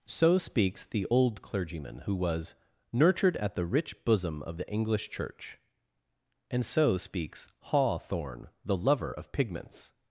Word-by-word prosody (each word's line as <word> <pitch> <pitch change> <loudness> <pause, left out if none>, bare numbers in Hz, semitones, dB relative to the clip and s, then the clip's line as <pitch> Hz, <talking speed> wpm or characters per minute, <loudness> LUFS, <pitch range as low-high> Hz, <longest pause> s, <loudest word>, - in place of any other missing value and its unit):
So 165 +2 +5
speaks 105 - 0
the 105 -4 -2
old 125 -3 +3
clergyman 80 - -6
who 100 +6 -2
was 85 -2 -2 0.4
"nurtured 175 +7 +5
at 105 -1 -3
the 90 - -1
rich 145 - -1
bosom 90 -9 +2
of 80 0 -8
the 90 - -6
English 110 0 0
church." - - -8 0.9
And 125 0 0
so 150 -12 +4
speaks 85 -4 -5
Haw - - +2
thorne, 65 -7 -6 0.2
the 100 -2 +1
lover 135 +10 +2
of - - -10
pigments. 110 -12 -4
100 Hz, 150 wpm, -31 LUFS, 85-125 Hz, 0.9 s, So